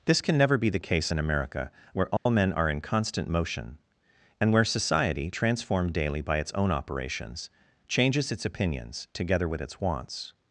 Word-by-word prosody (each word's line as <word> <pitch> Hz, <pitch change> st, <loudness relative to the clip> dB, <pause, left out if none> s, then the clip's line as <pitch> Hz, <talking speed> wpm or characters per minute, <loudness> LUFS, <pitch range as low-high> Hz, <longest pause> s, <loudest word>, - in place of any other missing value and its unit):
This 160 Hz, 0 st, +5 dB
can 175 Hz, -5 st, +2 dB
never 140 Hz, 0 st, +6 dB
be 115 Hz, -4 st, +2 dB
the 95 Hz, -, -1 dB
case 80 Hz, -1 st, 0 dB
in 80 Hz, -, 0 dB
America, 75 Hz, -3 st, -2 dB, 0.2 s
where -, -, 0 dB
all 125 Hz, -, +1 dB
men 95 Hz, -4 st, +4 dB
are 80 Hz, -1 st, +2 dB
in 75 Hz, -1 st, -1 dB
constant 110 Hz, +7 st, -1 dB
motion; 85 Hz, -2 st, -3 dB, 0.6 s
and 110 Hz, +1 st, +4 dB
where 110 Hz, 0 st, +7 dB
society, 110 Hz, -6 st, +1 dB
transformed 100 Hz, -4 st, 0 dB
daily 75 Hz, 0 st, -1 dB
by 75 Hz, +1 st, -1 dB
its 75 Hz, -, -3 dB
own 100 Hz, -1 st, +1 dB
operations, 65 Hz, -4 st, -5 dB, 0.4 s
changes 135 Hz, +2 st, +3 dB
its 115 Hz, -, -5 dB
opinions 70 Hz, -11 st, -4 dB
together 90 Hz, -1 st, 0 dB
with 80 Hz, -1 st, -4 dB
its 70 Hz, -, -10 dB
wants. -, -, -4 dB
90 Hz, 175 wpm, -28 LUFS, 75-115 Hz, 0.6 s, where